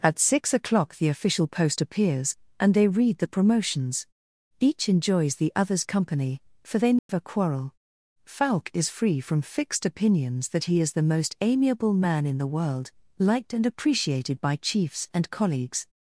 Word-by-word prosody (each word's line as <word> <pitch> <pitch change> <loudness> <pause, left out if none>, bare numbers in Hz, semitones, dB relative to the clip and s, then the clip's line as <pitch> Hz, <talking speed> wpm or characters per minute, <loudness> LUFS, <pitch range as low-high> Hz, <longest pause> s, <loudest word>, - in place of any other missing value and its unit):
At 160 -1 +4
six 280 - +4
o'clock 225 - +1
the 160 - +1
official 165 +3 +1
Post 155 -1 0
appears, 160 -6 0 0.2
and 200 +1 +5
they 210 0 +6
read 220 +2 +2
the 170 - 0
promotions. 190 - +1 0.5
Each 265 -3 +2
enjoys 170 -6 +2
the 155 +1 -1
other's 195 -3 +1
company, 145 -9 -2 0.2
for 225 - -2
they 240 +2 +4
never 245 -6 +1
quarrel. 155 -8 -3 0.5
Falk 250 - -1
is 165 -3 +1
free 205 - 0
from 150 +3 -2
fixed 295 - -3
opinions 150 - 0
that 170 -2 -2
he 175 0 +2
is 160 -2 0
the 160 - 0
most 160 0 +1
amiable 240 -1 +2
man 170 -6 +1
in 140 -2 -2
the 140 0 -3
world, 145 -5 -3 0.3
liked 220 +5 +1
and 230 -1 +1
appreciated 155 - -1
by 145 0 0
chiefs 165 0 -2
and 170 -1 -1
colleagues. 135 -11 -2
175 Hz, 165 wpm, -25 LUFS, 145-215 Hz, 0.5 s, they